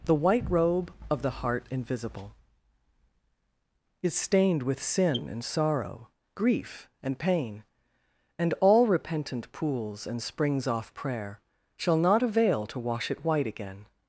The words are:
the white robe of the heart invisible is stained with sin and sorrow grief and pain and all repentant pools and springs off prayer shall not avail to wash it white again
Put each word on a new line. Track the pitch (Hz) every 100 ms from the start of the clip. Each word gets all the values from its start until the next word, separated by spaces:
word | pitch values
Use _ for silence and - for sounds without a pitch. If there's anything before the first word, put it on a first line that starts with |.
the | -
white | 156 165 240 -
robe | 175 170 175 175 - -
of | 139
the | 131 -
heart | 123 120 -
invisible | 131 120 123 113 - 101 - _ _ _ _ _ _ _ _ _ _ _ _ _ _ _ _
is | 180
stained | - - 190 190 160
with | 127 135
sin | - - 180 123 69
and | 113
sorrow | - - 156 147 95 98 117 _ _
grief | - 226 180 101 - - _
and | 131 135
pain | 175 180 117 104 - _ _ _ _ _ _ -
and | 170 -
all | 190 220 240
repentant | 180 - 156 143 123 -
pools | - 156 131 107 104 -
and | 117
springs | - - 147 139 127
off | 117 110
prayer | - 139 120 101 101 _ _ _ -
shall | - 160
not | 175 220
avail | 240 208 226 123 107
to | 131
wash | 117 117 -
it | 135 160
white | 156 120
again | - 98 98 104 _